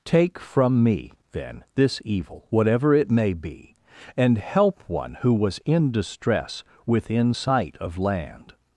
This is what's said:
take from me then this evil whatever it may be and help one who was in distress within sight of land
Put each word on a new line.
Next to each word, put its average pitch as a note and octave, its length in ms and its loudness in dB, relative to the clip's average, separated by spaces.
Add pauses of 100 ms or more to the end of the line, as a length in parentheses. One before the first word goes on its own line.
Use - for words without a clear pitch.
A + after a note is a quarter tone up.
take F3 340 2
from B2+ 440 2
me F#2+ 280 0 (200)
then B1 320 -12 (120)
this C3 280 2
evil G2+ 460 -8
whatever A#2 440 2
it D3 160 2
may A2+ 240 2
be D#2+ 420 -12 (420)
and B2 200 4
help G3 500 0
one C2 340 -8
who B2 120 2
was G#2 320 0
in D#3 260 2
distress G#2+ 720 -4 (220)
within A#2 480 0
sight A#2 500 -4
of F2 180 -8
land F#2 560 -6 (240)